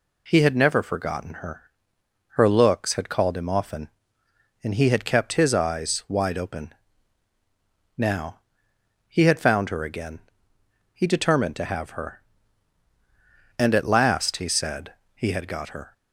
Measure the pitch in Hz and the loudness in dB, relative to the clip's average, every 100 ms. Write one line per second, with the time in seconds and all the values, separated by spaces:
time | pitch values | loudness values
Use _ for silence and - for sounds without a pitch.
0 | _ _ - 165 147 127 143 127 - 87 | _ _ 2 4 4 4 4 2 -2 -6
1 | 80 78 - 80 80 78 _ _ _ _ | -4 -6 -10 -12 -12 -12 _ _ _ _
2 | _ _ _ - 110 104 120 87 - - | _ _ _ 2 4 6 4 2 -4 -8
3 | 92 - 92 87 87 98 - 78 76 _ | -4 -2 0 -2 -2 -4 -4 -12 -12 _
4 | _ _ _ _ _ _ 113 104 135 117 | _ _ _ _ _ _ -6 2 2 2
5 | - 120 - - 151 110 82 82 80 - | 2 0 0 0 2 2 0 -4 -6 -8
6 | - 98 95 87 87 80 76 _ _ _ | -4 -2 -2 -4 -8 -10 -12 _ _ _
7 | _ _ _ _ _ _ _ _ _ - | _ _ _ _ _ _ _ _ _ -2
8 | 110 95 80 - _ _ _ _ _ _ | -2 -2 -8 -14 _ _ _ _ _ _
9 | _ - 165 156 127 107 98 85 78 80 | _ 4 4 4 2 2 -2 -6 -8 -10
10 | 82 80 _ _ _ _ _ _ _ _ | -12 -14 _ _ _ _ _ _ _ _
11 | 180 175 - 151 87 - 85 82 80 - | -2 0 2 2 0 -4 -6 -6 -6 -10
12 | 80 - _ _ _ _ _ _ _ _ | -12 -14 _ _ _ _ _ _ _ _
13 | _ _ _ _ _ - 120 107 - 113 | _ _ _ _ _ 0 2 2 2 2
14 | 120 82 - - 87 - 80 71 80 _ | 2 0 -4 -6 -4 -4 -4 -10 -14 _
15 | _ _ 107 87 87 80 73 73 71 _ | _ _ -4 -4 -8 -10 -10 -14 -16 _
16 | _ | _